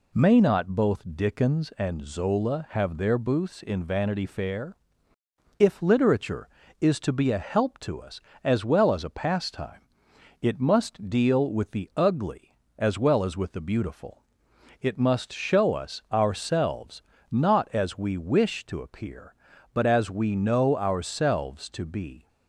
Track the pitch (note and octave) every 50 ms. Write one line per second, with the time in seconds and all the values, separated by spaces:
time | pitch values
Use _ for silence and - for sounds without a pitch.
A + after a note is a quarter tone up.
0 | _ _ _ A2+ C#3 F#3+ A#3 B3 G#3 D#3 G#2+ F2+ F2 F#2 F#2 G2+ G#2+ G#2 G2+ -
1 | - F#2 D2+ D#2+ G2+ G#2 - - C3 B2+ D3 D#3+ D#3 - - - G2+ F#2 F2 D#2
2 | C#2 C#2+ D2 E2+ F2 F#2+ G2+ G2+ G#2+ A#2 C#3 D#3 D#3 - - A2 G2+ F2+ E2 D#2
3 | F#2+ G#2 A#2 A#2+ A2+ B2 C3+ D#3+ F#3 F#3 - - - - G#2 F#2+ E2+ E2 F#2+ G2
4 | G2+ G#2 G#2 G2+ G2 - - - G2 F#2+ F#2+ G#2 B2+ E3+ G3 _ _ _ _ _
5 | _ _ _ _ _ _ _ _ _ _ _ _ G#3 F#3+ - - E3+ F3 A3 B3
6 | C4+ A3 C#3+ G#2 - - F#2 D#2 - _ _ _ - - _ _ - D#3 D3 -
7 | - C#3+ C3 B2+ C#3 C3 A2 F#2+ - - - G3+ B3+ C4 _ - - - E2+ -
8 | - - - - _ _ - - - C#3 B2+ A2 G2 A2+ D3 G3 A3 E3 - -
9 | D2+ D#2 _ - - D3+ F#3 F3+ - - - - D#2 - - - _ _ _ _
10 | _ _ _ _ - - _ _ - A#2+ A2 - B2 C#3+ G3 A#3 - - _ -
11 | G#2 F#2+ F#2+ A#2+ A#2+ B2 C3 C3 C#3+ C#3 G#2+ A2 G#2 _ - G#2+ F2+ _ _ -
12 | E3+ G3+ F#3 C#3+ G#2+ E2 - - _ _ _ _ _ _ _ - G#2+ A2 F#2+ F#2+
13 | A#2+ D3 D3 A2+ F#2 F#2+ E2 F#2+ F#2+ F2+ - F#2 D#2 D#2+ G#2 A#2 G2+ E2 - _
14 | - - - _ _ _ _ _ _ _ _ _ _ - - _ - C3 - -
15 | B2 B2+ B2+ A#2+ - _ - - - - - G3 A3 E3+ F2 C#2 C2+ - - -
16 | _ _ - A2 G#2+ G#2 F#2+ - - - E3 E3 D3 F2+ C2+ A#1 - - - -
17 | _ _ _ _ _ _ G#2+ A#2 D3+ F#3+ G#3+ F#3+ - - - A2 G2 F2+ - -
18 | G2+ G2+ F#2+ F2+ D#2+ F2 B2+ G3 A#3 - - - - - - D2+ B1+ - - -
19 | - - B1+ - - - _ _ _ _ - - _ _ _ B2 A#2+ A#2+ A#2+ A#2
20 | A2 G2+ F#2 G2+ A2 G#2+ G2+ G2 G2 G#2+ A#2 B2 C3 C3 C#3+ F#2+ G2+ G2 F#2+ F2+
21 | F2 - - - D3+ C#3+ A#2 D#2+ C#2+ C2+ C#2 D2 - - - - F#2 D#2 E2+ G#2
22 | F2+ C#2+ B1+ B1 _ _ _ _ _